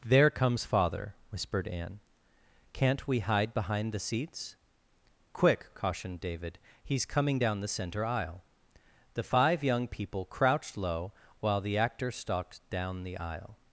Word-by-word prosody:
"There 135 +5 +9
comes 125 -5 +1
father," - - +1
whispered - - -3
Anne. 90 +3 -7 0.7
"Can't 135 +2 +2
we 130 -3 +2
hide 105 +1 +2
behind 105 0 -1
the 105 - -2
seats?" 120 - -4 0.8
"Quick," - - +4
cautioned 90 -2 -4
David. 85 0 -7 0.2
"He's 135 -5 0
coming 145 -2 +2
down 110 -5 +2
the 105 - -3
center 105 +1 -2
aisle." 95 -7 -3 0.7
The - - -1
five 145 +6 +4
young 125 -2 +2
people 100 -3 -6
crouched 130 +8 +2
low 90 0 -3 0.3
while 105 -2 +2
the 105 +1 -1
actor 120 +3 +1
stalked 90 -5 -5
down 90 0 -4
the 90 0 -8
aisle. 85 -2 -8
105 Hz, 145 wpm, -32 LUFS, 90-125 Hz, 0.8 s, There